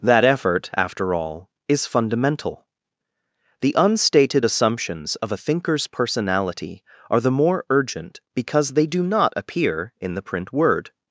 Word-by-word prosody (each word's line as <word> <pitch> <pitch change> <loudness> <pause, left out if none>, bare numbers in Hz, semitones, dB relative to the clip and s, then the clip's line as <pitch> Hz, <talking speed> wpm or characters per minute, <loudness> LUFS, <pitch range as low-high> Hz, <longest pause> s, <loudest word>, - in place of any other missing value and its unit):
That 120 -1 +6
effort, 95 -9 +2
after 95 0 -1
all, 80 +2 -5 0.2
is 145 -1 +1
fundamental. 120 +5 -1 0.9
The 135 +2 +1
unstated 145 - +5
assumptions 110 -9 0
of 110 -1 -6
a 100 - -3
thinker's 155 0 -1
personality 95 -7 -3 0.3
are 115 - +3
the 130 - +1
more 160 +8 +2
urgent 135 -2 -1
because 135 +3 0
they 155 +1 +4
do 180 +3 -1
not 210 +5 +2
appear - - -3
in 90 -1 -6
the 95 - -5
print 95 -2 -7
word. - - +1
120 Hz, 140 wpm, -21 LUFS, 95-145 Hz, 0.9 s, That